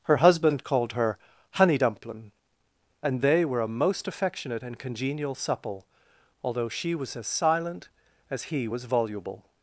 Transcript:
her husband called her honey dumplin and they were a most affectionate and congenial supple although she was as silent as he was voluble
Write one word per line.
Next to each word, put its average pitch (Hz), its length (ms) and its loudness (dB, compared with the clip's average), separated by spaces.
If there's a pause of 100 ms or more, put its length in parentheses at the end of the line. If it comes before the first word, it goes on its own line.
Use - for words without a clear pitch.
her 151 140 4
husband 156 460 6
called 120 300 0
her 113 240 0 (340)
honey 180 260 6
dumplin 113 560 -2 (680)
and 131 220 0
they 156 240 4
were 127 160 0
a 110 80 -2
most 143 380 -2
affectionate 139 560 -4
and 120 160 -10
congenial 135 560 -4
supple 107 500 -6 (580)
although 120 260 -2
she 170 260 -4
was 143 220 -6
as 113 100 -10
silent 170 640 -2 (420)
as 131 140 -6
he 131 240 -2
was 120 200 -6
voluble 104 580 -2 (180)